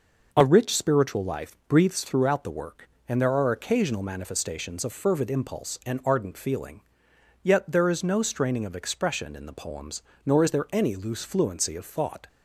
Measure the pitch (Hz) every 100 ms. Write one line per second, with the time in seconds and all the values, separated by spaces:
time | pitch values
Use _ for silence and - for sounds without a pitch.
0 | _ _ _ - 135 180 - - - 147
1 | 139 - 92 78 80 _ _ 147 185 -
2 | - 135 127 143 - 76 76 - - _
3 | - 123 127 135 135 113 - 240 175 104
4 | 98 92 92 92 - 80 - 87 123 -
5 | 196 170 127 135 127 87 - - 127 127
6 | 135 135 98 - 135 123 69 87 _ _
7 | _ _ _ _ 180 190 - 175 175 170
8 | 180 202 220 - 131 123 104 87 - -
9 | 180 - 73 71 76 - 82 73 71 -
10 | _ _ - 147 160 143 143 208 165 95
11 | 107 113 - 190 127 85 - 80 - -
12 | 147 - - _